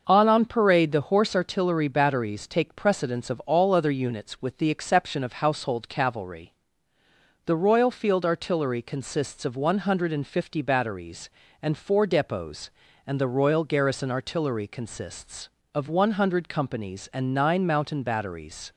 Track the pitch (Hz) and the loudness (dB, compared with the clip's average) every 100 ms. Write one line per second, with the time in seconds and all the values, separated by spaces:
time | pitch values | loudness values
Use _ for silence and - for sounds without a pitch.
0 | - 196 214 220 226 233 202 175 160 147 | 6 6 8 4 2 4 6 6 4 2
1 | - 202 214 190 170 202 180 165 151 143 | 2 2 2 0 -2 -2 0 0 0 2
2 | 143 131 110 104 - 175 156 - 208 190 | 2 2 -2 -6 -4 -2 -2 0 0 0
3 | 127 123 - 117 - 165 196 180 151 135 | -2 -4 -6 -8 0 2 4 4 2 0
4 | 127 110 - - 131 - 156 151 - 180 | -2 -4 -10 -8 -8 -2 -2 -2 2 2
5 | - 147 127 - 151 151 - 120 - - | 2 -4 -4 0 0 0 -4 -4 -4 -2
6 | 131 117 90 82 85 _ _ _ _ _ | -2 -2 -10 -12 -16 _ _ _ _ _
7 | _ _ _ _ - 165 196 233 247 - | _ _ _ _ -2 0 4 4 2 0
8 | 214 185 170 170 - 170 139 120 - 139 | 0 2 0 -2 -2 0 0 -2 -4 -8
9 | - 156 135 - 139 123 147 196 180 190 | -4 -4 -4 -4 -6 -2 0 0 0 0
10 | 175 151 135 180 - 160 135 131 113 95 | 0 -2 -2 -4 -4 -6 0 0 0 -6
11 | 85 - - _ _ _ 151 151 - 202 | -10 -14 -18 _ _ _ -4 -4 0 2
12 | 208 160 - 104 80 78 - _ _ _ | 4 0 0 -6 -6 -12 -16 _ _ _
13 | - 139 131 131 143 156 156 147 139 127 | -6 -2 0 2 2 2 0 2 2 0
14 | 131 127 - 170 147 113 104 - 113 - | -4 -4 -4 -4 -2 -4 -6 -8 -10 -10
15 | 87 - - - - _ _ 151 139 170 | -12 -12 -18 -18 -18 _ _ -6 -2 0
16 | 208 196 190 175 165 - 131 120 101 95 | 2 2 2 0 -2 -4 -2 -4 -6 -10
17 | - 135 131 135 147 180 180 151 151 151 | -10 -4 -2 0 2 2 2 0 -2 -4
18 | 120 110 101 85 78 - - | -2 -2 -4 -10 -14 -16 -18